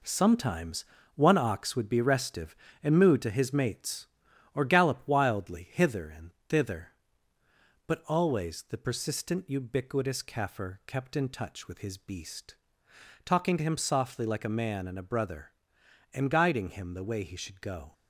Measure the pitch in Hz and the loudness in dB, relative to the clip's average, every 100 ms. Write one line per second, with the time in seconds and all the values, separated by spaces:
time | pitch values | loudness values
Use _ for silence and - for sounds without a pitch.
0 | - - 202 233 117 85 82 82 - - | -6 2 4 4 2 -4 -8 -10 -12 -20
1 | _ - 151 190 117 98 - 127 107 120 | _ 4 6 6 2 -2 -4 -4 0 2
2 | 120 135 - - 80 - - - 147 160 | 4 2 0 -8 -12 -14 -20 -6 4 8
3 | 190 135 117 101 127 143 123 - - - | 8 6 2 -2 0 0 0 -4 -10 -10
4 | - _ _ _ _ - 131 180 170 127 | -14 _ _ _ _ -4 4 6 6 2
5 | - 143 135 107 90 85 90 - 175 110 | 2 4 4 2 -4 -14 -10 2 2 2
6 | 78 78 85 _ _ 156 123 85 - _ | -10 -14 -18 _ _ 0 0 -6 -10 _
7 | _ _ _ _ _ _ _ _ - 160 | _ _ _ _ _ _ _ _ -6 -6
8 | - 156 170 113 85 80 - 113 - 120 | 0 2 4 2 -2 -8 -10 -6 -4 -4
9 | - 143 - 175 180 135 123 135 127 139 | -4 -6 -4 -4 -2 -6 -2 -4 -2 -2
10 | 135 127 - - 101 - 92 98 - 131 | -2 -4 -6 -6 -6 -4 -8 -8 -8 -8
11 | 127 151 131 - 104 - - 87 101 98 | -4 -4 -4 -4 -10 -10 -14 -10 -10 -10
12 | - 92 78 - - _ _ _ _ - | -10 -10 -10 -16 -18 _ _ _ _ -20
13 | - - - 180 180 170 156 160 - 139 | -20 -20 0 0 2 0 0 -2 0 0
14 | 127 - 110 107 110 113 113 101 92 92 | 0 -2 -2 -2 -2 -2 -2 -4 -6 -10
15 | 90 120 104 78 - _ _ _ _ _ | -4 -2 -2 -6 -14 _ _ _ _ _
16 | _ 131 135 160 175 131 92 101 87 90 | _ -4 0 4 2 2 -4 -8 -10 -8
17 | 98 110 95 92 - 98 107 90 76 _ | -4 -4 -6 -10 -14 -10 -10 -10 -12 _